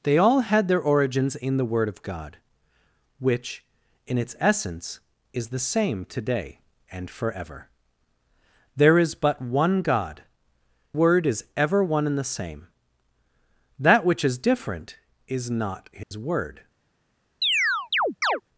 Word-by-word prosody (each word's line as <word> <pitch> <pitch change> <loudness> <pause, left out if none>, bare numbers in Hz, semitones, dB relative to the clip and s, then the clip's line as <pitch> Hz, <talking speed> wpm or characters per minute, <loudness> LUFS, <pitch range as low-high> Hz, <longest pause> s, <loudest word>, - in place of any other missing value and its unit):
They 145 +1 +3
all 225 +10 +6
had 215 -3 +2
their 180 -1 +3
origins 140 -3 +1
in 135 +2 -3
the 130 - 0
Word 115 -1 0
of 105 - -9
God, 80 -6 -11 0.8
which 125 -2 -2 0.4
In 125 - -2
its 120 0 -4
essence 200 - -1 0.3
is 120 -3 -6
the 130 +1 -5
same 130 - -1
today, - - -5 0.3
and 90 -1 -10
forever. 95 -7 -8 1.1
There 155 +4 +7
is 165 -2 +2
but 145 -3 0
One 150 +10 +1
God; 110 - -2 0.7
Word 165 +2 +3
is 115 -5 -1
ever 155 +8 +2
one 155 -3 0
and 145 -1 -1
the 135 -1 -2
same. 85 - -9 1.1
That 210 - +7
which 175 -4 +1
is 125 -2 0
different 255 - -3 0.3
is 125 -2 -5
not 110 -5 -5
His 105 - -14
Word. 165 +10 -5
135 Hz, 130 wpm, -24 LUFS, 115-165 Hz, 1.1 s, There